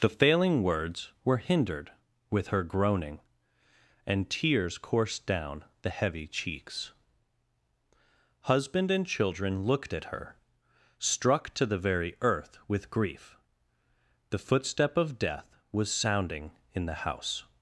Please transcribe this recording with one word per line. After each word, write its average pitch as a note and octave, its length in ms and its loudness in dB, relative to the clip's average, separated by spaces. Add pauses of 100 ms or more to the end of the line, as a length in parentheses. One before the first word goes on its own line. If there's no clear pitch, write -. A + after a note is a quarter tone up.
The A2 80 4
failing D#3+ 540 4
words E2 500 -2 (100)
were B2+ 140 2
hindered G2 540 0 (400)
with G2+ 160 0
her F#2+ 160 0
groaning, F2 560 0 (840)
and G2 280 0
tears A#2 480 0
coursed - 480 -2
down D2+ 360 -4 (200)
the F2+ 80 -2
heavy D#2+ 360 -4
cheeks. - 680 -10 (1600)
Husband F3+ 380 2
and F#3+ 160 2
children F#2+ 580 0
looked C3+ 280 0
at D#2+ 140 -6
her, - 320 -12 (600)
struck - 540 2
to - 140 0
the G#2 120 0
very F2 440 0
earth G2 440 0
with G2+ 240 -2
grief. F#2+ 460 -4 (920)
The G2+ 80 0
footstep - 580 0
of D#3 220 0
death D2+ 400 -6 (140)
was G#2 200 0
sounding F2 600 -2 (220)
in F2+ 120 -2
the D#2+ 160 -6
house. - 440 -6 (160)